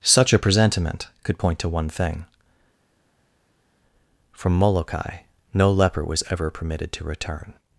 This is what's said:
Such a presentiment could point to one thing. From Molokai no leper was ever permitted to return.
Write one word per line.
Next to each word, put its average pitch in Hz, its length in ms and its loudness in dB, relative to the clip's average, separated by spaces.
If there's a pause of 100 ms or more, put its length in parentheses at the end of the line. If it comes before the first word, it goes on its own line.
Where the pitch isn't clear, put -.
Such - 300 4
a 107 60 6
presentiment 101 720 2 (140)
could - 160 -4
point 85 220 0
to 87 100 -4
one 82 200 -2
thing. 82 360 -4 (2000)
From 90 260 0
Molokai 92 640 0 (300)
no 98 200 4
leper 95 340 2
was 80 240 -4
ever 82 220 -2
permitted 80 400 -8
to - 120 -12
return. 78 520 -8 (240)